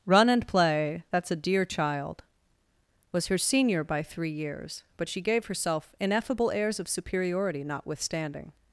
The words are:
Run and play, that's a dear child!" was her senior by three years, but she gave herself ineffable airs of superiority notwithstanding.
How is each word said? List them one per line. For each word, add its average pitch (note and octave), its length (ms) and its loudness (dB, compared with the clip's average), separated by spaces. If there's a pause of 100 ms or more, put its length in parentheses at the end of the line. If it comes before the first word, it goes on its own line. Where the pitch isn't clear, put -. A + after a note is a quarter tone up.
Run G3+ 220 8
and A#3+ 180 4
play, D#3 640 2
that's F3 200 0
a E3+ 60 0
dear F#3 280 0
child!" D3 580 -4 (880)
was F3 140 0
her F#3+ 120 2
senior A#3 440 2
by D3+ 180 -2
three E3 300 -6
years, D3+ 540 -8 (120)
but E3+ 120 -4
she G3 120 -6
gave A3 260 0
herself E3 420 -4 (100)
ineffable A3 540 0
airs G#3 260 -2
of F3 80 -8
superiority F3+ 800 -2
notwithstanding. D3 880 -6 (200)